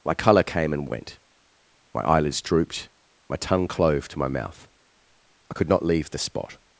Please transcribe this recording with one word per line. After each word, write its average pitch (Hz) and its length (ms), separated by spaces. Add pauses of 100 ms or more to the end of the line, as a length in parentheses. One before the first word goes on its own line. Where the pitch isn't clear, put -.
My 78 100
colour 98 300
came 80 300
and 73 140
went. - 320 (720)
My 53 100
eyelids 76 360
drooped, - 480 (400)
my 71 80
tongue 92 320
clove 78 400
to - 100
my 69 100
mouth. 64 400 (800)
I - 40
could 82 180
not 95 160
leave 82 240
the - 80
spot." - 400 (220)